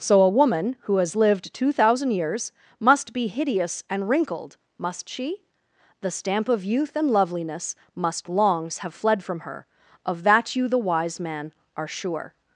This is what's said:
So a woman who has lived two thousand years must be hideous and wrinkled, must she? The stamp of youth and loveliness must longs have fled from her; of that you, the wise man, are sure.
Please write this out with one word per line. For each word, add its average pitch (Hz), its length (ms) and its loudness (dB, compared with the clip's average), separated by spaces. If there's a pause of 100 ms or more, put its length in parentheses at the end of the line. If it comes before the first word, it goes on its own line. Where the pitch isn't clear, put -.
So 196 220 6
a 190 60 6
woman 214 520 2
who 196 160 0
has 180 180 0
lived 208 380 2
two 269 180 0
thousand 254 380 2
years 185 420 -2 (280)
must 269 340 4
be 247 140 -2
hideous 202 600 -2
and 196 220 -2
wrinkled, 226 480 -2 (220)
must 175 280 -6
she? 294 300 -6 (640)
The 185 80 -4
stamp 202 400 -4
of 214 160 0
youth 254 300 -2
and 302 160 0
loveliness 175 640 -2 (180)
must - 340 -4
longs 175 520 0
have 175 160 -8
fled 214 280 0
from - 180 -6
her; 143 260 -14 (360)
of 170 200 -4
that 214 320 4
you, 254 120 0
the 247 120 2
wise 170 400 -2
man, 156 320 -6 (260)
are 156 100 -6
sure. 160 460 -6 (220)